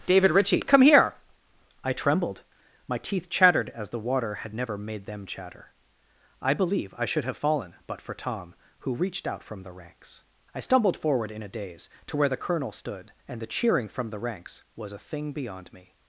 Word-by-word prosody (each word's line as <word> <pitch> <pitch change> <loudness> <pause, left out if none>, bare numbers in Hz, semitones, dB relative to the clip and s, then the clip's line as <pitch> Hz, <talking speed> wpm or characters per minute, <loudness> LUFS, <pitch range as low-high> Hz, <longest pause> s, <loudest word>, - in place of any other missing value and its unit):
David 190 0 +7
Ritchie, 195 +5 +5
come 275 -1 +7
here." 285 +2 +9 0.7
I - - 0
trembled, - - 0 0.5
my - - -2
teeth 185 -3 -3
chattered 180 -1 +6
as 105 -3 -9
the 120 - -4
water 115 -2 -1
had 110 +1 -9
never 115 -2 -4
made 105 0 -8
them 105 -2 -9
chatter. 90 -1 -11 0.7
I 135 - +3
believe 175 - -1
I - - 0
should - - -1
have - - -3
fallen 145 - -1
but - - -8
for - - -8
Tom, 85 0 -7 0.3
who 130 -2 -3
reached 185 +3 -2
out - - -4
from 100 -3 -11
the 90 - -13
ranks. 90 -1 -10 0.3
I - - -7
stumbled 230 -8 +4
forward 125 -8 0
in 110 0 -9
a - - -9
daze 100 -4 -7 0.2
to - - -4
where 145 -1 +4
the 130 - -2
Colonel 145 - -2
stood, - - -7
and 120 -2 -9
the 115 - -6
cheering 135 - +1
from 115 +3 -5
the 105 -1 -8
ranks 115 -7 -6
was 105 -3 -8
a 100 - -11
thing 150 +4 -6
beyond 100 - -8
me. 90 0 -22
120 Hz, 200 wpm, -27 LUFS, 100-155 Hz, 0.7 s, here